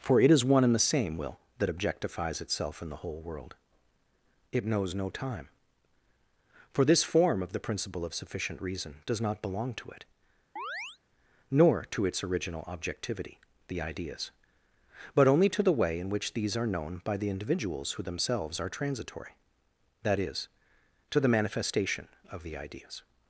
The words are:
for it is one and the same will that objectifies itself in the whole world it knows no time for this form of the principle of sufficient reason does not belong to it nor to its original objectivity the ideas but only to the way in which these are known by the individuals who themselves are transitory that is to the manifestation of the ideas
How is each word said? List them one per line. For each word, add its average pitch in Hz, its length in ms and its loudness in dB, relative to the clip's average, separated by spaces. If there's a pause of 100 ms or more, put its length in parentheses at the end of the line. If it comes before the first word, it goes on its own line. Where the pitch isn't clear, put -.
for 127 180 6
it 131 120 10
is 120 120 8
one 131 200 6
and 120 100 6
the 113 160 2
same 82 300 0
will 73 240 -6 (180)
that 92 120 2
objectifies 85 720 -4
itself 80 420 -6
in 80 80 -6
the 71 100 -10
whole 80 180 -6
world 80 360 -10 (960)
it 123 120 0
knows 101 300 0
no 95 160 -2
time 101 400 -8 (1200)
for 139 140 4
this 156 180 6
form 160 380 4
of 90 120 -4
the 107 60 -2
principle 92 460 -4
of 82 80 -6
sufficient - 480 -8
reason 90 460 -6
does 113 160 -2
not 107 180 -2
belong 104 320 -4
to - 160 -12
it - 160 -16 (1500)
nor 139 360 4
to - 180 -2
its - 180 -2
original 87 460 -4
objectivity - 720 -8 (260)
the 87 140 -6
ideas 80 500 -8 (840)
but 139 120 8
only 160 220 6
to - 140 0
the 190 100 4
way 85 260 2
in 95 120 -4
which 101 240 -2
these 104 200 -2
are 117 120 -2
known 90 380 -4
by 104 120 0
the 101 140 -2
individuals 98 640 -4
who 98 100 -8
themselves 87 580 -4
are 87 80 -4
transitory - 600 -8 (720)
that 101 160 2
is 82 280 -4 (640)
to - 100 2
the 131 100 4
manifestation 110 800 0 (240)
of 87 120 -10
the 80 120 -10
ideas - 460 -12 (280)